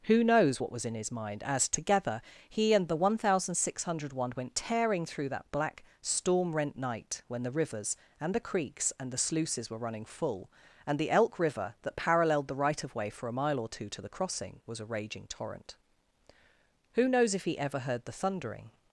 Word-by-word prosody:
Who 225 Hz, +1 st, +7 dB
knows 225 Hz, -, +6 dB
what -, -, -3 dB
was 120 Hz, -1 st, -5 dB
in 115 Hz, -1 st, -4 dB
his 110 Hz, +1 st, -4 dB
mind, 105 Hz, -3 st, -7 dB
as, 135 Hz, -3 st, +3 dB
together, 155 Hz, -, +2 dB, 0.3 s
he 220 Hz, 0 st, +3 dB
and 195 Hz, -5 st, +6 dB
the 165 Hz, -, 0 dB
one 200 Hz, +6 st, +4 dB
thousand 190 Hz, -5 st, +3 dB
six -, -, +2 dB
hundred 155 Hz, -5 st, -4 dB
one 125 Hz, -1 st, -3 dB
went 125 Hz, -1 st, -7 dB
tearing 230 Hz, -7 st, +1 dB
through 150 Hz, -3 st, -4 dB
that -, -, -7 dB
black, 150 Hz, +2 st, -2 dB, 0.2 s
storm 180 Hz, -3 st, +2 dB
rent 150 Hz, -2 st, -1 dB
night, 125 Hz, -4 st, -5 dB
when 120 Hz, 0 st, -6 dB
the 125 Hz, -, -3 dB
rivers, 130 Hz, -9 st, -1 dB, 0.2 s
and -, -, -1 dB
the -, -, +1 dB
creeks, -, -, -1 dB
and 130 Hz, -1 st, -7 dB
the 130 Hz, -, -8 dB
sluices 160 Hz, -7 st, +1 dB
were 110 Hz, 0 st, -8 dB
running 115 Hz, -2 st, -6 dB
full, -, -, -5 dB, 0.4 s
and 145 Hz, +1 st, 0 dB
the 155 Hz, -, 0 dB
Elk 215 Hz, +4 st, +5 dB
River, 165 Hz, -4 st, -1 dB
that -, -, -6 dB
paralleled 165 Hz, -4 st, +4 dB
the 135 Hz, -, -5 dB
right 145 Hz, +2 st, +1 dB
of 135 Hz, -, -10 dB
way 105 Hz, 0 st, -3 dB
for 120 Hz, +1 st, -8 dB
a -, -, -6 dB
mile 140 Hz, +1 st, 0 dB
or 110 Hz, -1 st, -4 dB
two 110 Hz, -3 st, -9 dB
to 100 Hz, -, -8 dB
the 100 Hz, -, -11 dB
crossing, 185 Hz, -, -5 dB
was 115 Hz, 0 st, -8 dB
a 110 Hz, -, -9 dB
raging 105 Hz, -1 st, -7 dB
torrent? -, -, -10 dB, 1.2 s
Who 240 Hz, +3 st, +4 dB
knows 240 Hz, -5 st, +5 dB
if 190 Hz, -, -3 dB
he 170 Hz, -, -1 dB
ever 140 Hz, -1 st, -2 dB
heard 120 Hz, -2 st, -3 dB
the -, -, -10 dB
thundering 180 Hz, -11 st, -4 dB
145 Hz, 210 wpm, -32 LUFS, 120-180 Hz, 1.2 s, Who